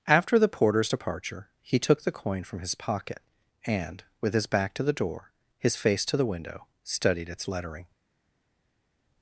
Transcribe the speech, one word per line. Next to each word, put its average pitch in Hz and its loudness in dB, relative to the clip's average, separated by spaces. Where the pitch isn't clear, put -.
After 175 6
the 214 6
porter's 110 2
departure 92 -6
he - 0
took - 4
the - -2
coin 95 -4
from 90 -10
his 87 -8
pocket, - -6
and, 90 -4
with 107 0
his 110 2
back 98 0
to 135 -4
the 147 0
door, 85 -6
his - 2
face 101 2
to - -2
the 135 2
window, 87 -8
studied 85 0
its 87 -10
lettering. 87 -6